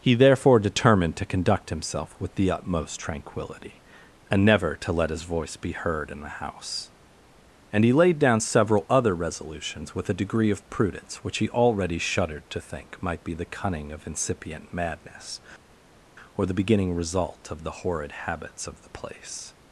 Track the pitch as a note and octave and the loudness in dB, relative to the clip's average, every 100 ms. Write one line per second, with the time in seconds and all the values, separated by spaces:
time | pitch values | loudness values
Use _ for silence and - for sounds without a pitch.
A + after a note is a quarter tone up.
0 | B2+ A#2+ C3+ C3 C#3 A#2+ G2+ - A#2+ G2+ | 4 6 8 8 6 6 4 2 4 6
1 | E2+ - G2 F#2 E2+ G2 - E2 - D#2 | 4 -2 -4 0 2 0 -2 -8 -6 -8
2 | D#2+ - F#2+ - F#2+ E2+ - E2+ C#2+ - | -8 -10 -8 -2 0 0 -4 -4 -4 -10
3 | - D#2 - D#2 D2+ - - - _ - | -10 -10 -10 -12 -12 -14 -16 -20 _ -20
4 | - _ - G2+ G#2 G#2 D#2+ - - E2 | -20 _ 0 4 6 6 2 -4 -2 0
5 | D#2 D#2 E2 E2+ D2+ - F2+ - F2 D#2 | 0 -2 -4 -4 -4 -8 -8 -6 -4 -4
6 | D2 C#2+ D2 - D2 - - - - - | -6 -12 -12 -10 -12 -12 -12 -12 -12 -20
7 | - _ _ - _ _ - G#2 A#2 C3+ | -20 _ _ -20 _ _ -2 4 6 6
8 | F3+ D3+ C#3 A2+ - A#2+ G#2+ G#2 - C3 | 4 4 4 4 4 2 4 2 4 2
9 | A#2 E2+ E2 - D2+ D#2+ - - D#2 F#2 | 4 0 -4 -6 -12 -10 -10 -10 -8 -6
10 | - G2 G2+ A2+ A2 G2 - - G2+ - | -4 -4 -2 2 2 0 -4 -2 -2 -2
11 | - - - - G#2+ A#2+ A#2+ G#2 F2+ E2+ | -14 -10 -8 -4 -2 2 2 2 -2 -2
12 | - - F2 D2+ - F2 - D#2 - - | -2 -2 -2 -6 -10 -12 -10 -14 -14 -8
13 | F2+ E2+ - E2 E2+ - G2+ D#2+ D2 D2+ | -6 -6 -8 -8 -8 -6 -6 -6 -8 -12
14 | - D2+ - F2+ E2 D#2 C#2+ F2+ E2+ D2+ | -12 -8 -6 -8 -10 -14 -10 -6 -6 -6
15 | - - - - - - _ _ _ _ | -14 -18 -16 -16 -18 -20 _ _ _ _
16 | _ - - - F#2 F#2 G2 G#2+ F#2 E2+ | _ -20 -12 -4 -2 -2 2 2 2 -2
17 | E2+ F#2 E2+ - - D#2 D#2+ - F#2 E2 | -2 -2 -4 -8 -14 -10 -10 -6 -6 -4
18 | D2 - - D#2+ - - - - - - | -8 -10 -8 -8 -10 -14 -14 -14 -20 -16
19 | - - - - - _ - | -14 -16 -16 -16 -16 _ -20